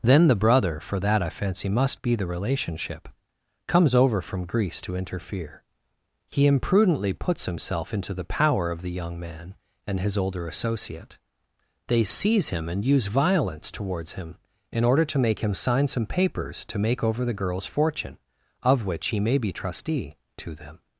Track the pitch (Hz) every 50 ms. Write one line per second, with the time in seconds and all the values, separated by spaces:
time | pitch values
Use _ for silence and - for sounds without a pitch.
0 | - 117 131 156 175 156 123 98 101 113 123 135 104 87 78 76 - - 101 95
1 | 92 101 107 104 90 80 - - 101 98 92 - - 98 101 117 135 135 - -
2 | - 120 120 104 95 87 87 87 95 113 139 135 - - 82 78 - - 80 78
3 | _ - - _ _ _ _ _ _ _ _ _ _ - - 175 180 135 113 123
4 | 131 131 113 95 85 - - 92 90 87 - 117 104 85 - - - - 90 92
5 | 92 - - 87 - - - 92 82 71 - - _ _ _ _ _ _ _ _
6 | _ _ _ _ _ _ - 143 139 143 143 127 - - 185 202 220 185 160 101
7 | 101 98 90 - - - 170 - - - 87 80 - - 95 85 82 - - 101
8 | 90 - 92 92 87 _ - - 151 156 131 101 87 85 85 82 90 90 87 90
9 | 85 85 85 85 85 85 87 87 87 92 98 _ _ _ _ _ _ - 101 95
10 | 92 104 98 104 92 95 92 90 85 82 - - - 117 113 110 - - 82 78
11 | - _ - _ _ _ _ _ _ _ _ _ _ _ _ _ _ - 120 117
12 | 110 - - - - 208 226 214 - - 92 85 80 82 87 98 107 131 143 135
13 | 107 98 104 131 147 170 196 175 120 92 78 78 - - - - 104 95 92 85
14 | 80 - - 95 87 82 82 _ _ _ _ _ _ _ - 117 117 120 131 147
15 | 160 151 - 139 123 113 107 - - 104 101 - - 131 120 135 143 135 - 127
16 | 110 - - 175 190 185 - - 71 67 - - - - - 101 104 113 123 -
17 | - 113 110 117 127 120 110 98 98 92 90 92 - - - 151 151 160 151 -
18 | - - - _ _ _ _ _ _ _ _ _ - 123 139 127 107 98 85 80
19 | - - 113 104 101 113 131 139 117 101 87 - - 95 87 - - - 160 131
20 | 82 71 - _ _ _ _ - - 87 78 73 76 73 80 - _ _ _